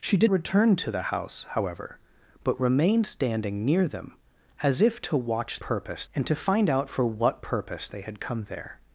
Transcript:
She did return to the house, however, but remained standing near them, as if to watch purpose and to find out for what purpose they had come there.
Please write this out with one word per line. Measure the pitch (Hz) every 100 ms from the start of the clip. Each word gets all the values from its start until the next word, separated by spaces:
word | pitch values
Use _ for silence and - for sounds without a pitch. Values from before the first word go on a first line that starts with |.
She | - 185
did | 214
return | 190 - 196 226 196
to | -
the | 98
house, | - 95 92 - -
however, | 113 98 87 - - _ _ _ _
but | - 123
remained | 127 127 175 226
standing | 214 - 127 113 101 101
near | 117 175 180
them, | 92 87 - _ _ _ -
as | 143 135
if | 220 -
to | - 143
watch | 120 113 117 -
purpose | - 110 - 90 -
and | 151 -
to | 156
find | - 208 196
out | 135 143
for | - 123
what | 107 117 -
purpose | - 110 - 87 -
they | 104
had | 95 107
come | - 117
there. | 101 90 82 - _